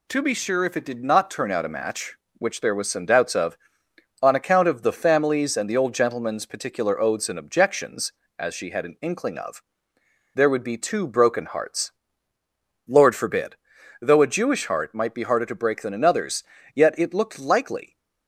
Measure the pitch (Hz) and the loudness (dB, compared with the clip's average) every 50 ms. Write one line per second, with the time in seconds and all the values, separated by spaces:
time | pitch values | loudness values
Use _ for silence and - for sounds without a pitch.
0 | _ _ - 262 285 294 240 - - - 185 180 180 175 - 160 139 143 131 120 | _ _ -6 -2 -2 -2 -4 -4 -4 -4 -2 -2 -2 -2 -4 -6 -8 -8 -10 -8
1 | 123 135 151 190 190 - - - 135 104 95 85 78 78 78 71 67 90 - - | 0 4 4 4 2 2 -4 -4 -2 0 0 -2 -2 -4 -6 -8 -8 -8 -8 -8
2 | - - - _ _ _ _ _ 117 113 - - - 113 101 101 101 - - 98 | -12 -12 -16 _ _ _ _ _ -6 -6 -6 -2 -2 -2 -2 -2 -4 -6 -6 -6
3 | 90 85 117 127 117 - - 98 85 85 - _ _ _ _ _ _ _ _ _ | 0 4 4 4 4 2 0 -2 -2 -2 -6 _ _ _ _ _ _ _ _ _
4 | _ _ _ _ - 135 131 135 - - 185 185 180 175 143 120 110 113 - - | _ _ _ _ 2 4 4 2 0 2 2 4 4 2 0 2 0 -2 -2 2
5 | - 170 160 156 151 151 151 147 147 143 - 110 104 104 113 127 135 127 117 - | 2 2 2 4 2 0 0 0 -2 -2 -2 -4 -2 0 0 0 0 0 0 0
6 | 123 120 120 123 117 110 107 107 - _ - 107 - 127 - - 113 104 98 - | 0 0 0 -4 -6 -6 -6 -6 -10 _ -14 -10 -10 -10 -6 -2 -2 -2 0 0
7 | 110 113 110 107 - - 92 85 73 76 - 165 190 196 - - - - - - | 0 0 0 -2 -4 -8 -8 -10 -12 -4 2 2 2 2 0 -10 -10 -12 -10 -10
8 | - - _ _ _ _ _ - - 87 - - 98 87 - 95 85 87 85 _ | -10 -10 _ _ _ _ _ -8 -8 -8 -8 -8 -12 -8 -6 -6 -8 -8 -12 _
9 | 143 165 175 - - 117 85 - - - - - _ _ _ _ _ _ _ _ | -8 -8 -8 -6 -6 -8 -8 -8 -12 -14 -16 -18 _ _ _ _ _ _ _ _
10 | _ _ _ _ _ _ _ 127 139 143 135 127 113 123 117 117 - - - 214 | _ _ _ _ _ _ _ 2 4 4 4 0 -2 -6 -8 -6 -6 -4 -4 -4
11 | 190 131 107 123 120 117 - - 80 - - 78 - - - - - - _ _ | -4 -2 4 4 4 4 4 0 -8 -6 -8 -8 -8 -8 -8 -8 -8 -8 _ _
12 | _ _ _ _ _ _ _ _ _ _ _ _ _ _ _ _ _ - 123 143 | _ _ _ _ _ _ _ _ _ _ _ _ _ _ _ _ _ 4 6 8
13 | 143 127 113 - 120 101 104 95 - - - _ _ _ _ _ - - - - | 8 8 6 2 -4 -2 -2 -4 -4 -4 -14 _ _ _ _ _ -20 -20 -18 -6
14 | 120 123 147 151 143 135 - 190 226 277 277 - - - 92 78 78 - - 110 | 2 4 6 6 6 2 2 -2 0 0 0 -2 -2 -4 -4 -4 -4 -6 -6 -6
15 | 113 117 _ 120 110 113 123 117 117 - 120 92 117 110 110 - - 107 98 104 | -6 -4 _ -8 -2 0 0 0 0 -4 -6 -2 -2 -2 -2 -2 -6 -8 -4 2
16 | 139 175 165 113 80 67 - - _ _ - - _ - _ 131 151 156 - 151 | 2 2 2 2 -4 -4 -8 -10 _ _ -20 -20 _ -10 _ 4 4 4 6 2
17 | 170 165 170 190 220 220 - - 135 139 180 233 - - 98 - - _ _ _ | -4 -2 -2 -4 -4 -4 -8 -14 -2 0 0 0 0 -4 -10 -10 -10 _ _ _
18 | _ _ _ _ _ | _ _ _ _ _